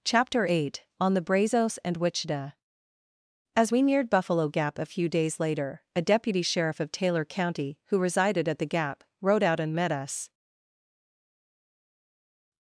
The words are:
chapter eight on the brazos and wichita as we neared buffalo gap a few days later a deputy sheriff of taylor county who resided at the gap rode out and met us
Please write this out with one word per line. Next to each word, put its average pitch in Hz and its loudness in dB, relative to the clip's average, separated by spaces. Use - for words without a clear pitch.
chapter 233 2
eight 156 0
on 190 2
the 185 2
brazos 220 2
and 175 -2
wichita 151 -4
as 226 4
we 240 4
neared 277 2
buffalo 170 2
gap 151 -2
a 156 -4
few 170 -4
days 160 -2
later 151 -4
a 175 0
deputy 202 2
sheriff 165 -2
of 147 -4
taylor 175 0
county 165 -4
who 202 0
resided 180 2
at 160 -2
the 160 -2
gap 147 -4
rode 196 2
out 165 2
and 156 -2
met 170 -2
us 135 -8